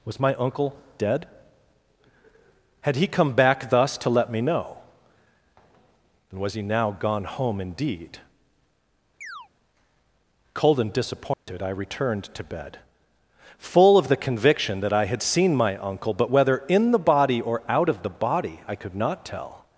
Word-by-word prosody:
Was 110 +1 -10
my 135 0 +2
uncle 135 +2 -3 0.2
dead? - - -2 1.5
Had 145 - -1
he 190 - +2
come 170 -8 +1
back 130 +1 +4
thus 125 0 +3
to 125 - -2
let 120 0 +1
me 110 0 -3
know? 120 - -2 1.5
And 95 - -13
was 100 +1 -4
he 110 - -6
now 110 +1 -1
gone 105 0 -4
home 115 -6 -4
indeed? 90 -3 -7 2.3
Cold 150 -3 +3
and 110 -4 -2
disappointed, 90 - -6
I 95 - -4
returned 100 +2 -5
to - - -9
bed, - - -13 0.8
full 195 +3 +7
of 185 - +3
the 140 -1 +3
conviction 125 -5 +1
that 105 0 -2
I 105 0 +3
had 125 +5 -4
seen 175 -2 +3
my 110 -6 +1
uncle, 100 +2 -5
but 120 +5 -1
whether 135 -1 +4
in 215 +6 +4
the 235 - +4
body 140 -7 +3
or 115 0 -4
out - - +2
of - - -3
the - - -5
body, - - -3
I - - -6
could - - -13
not - - -3
tell. - - -12
120 Hz, 155 wpm, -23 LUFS, 105-140 Hz, 2.3 s, full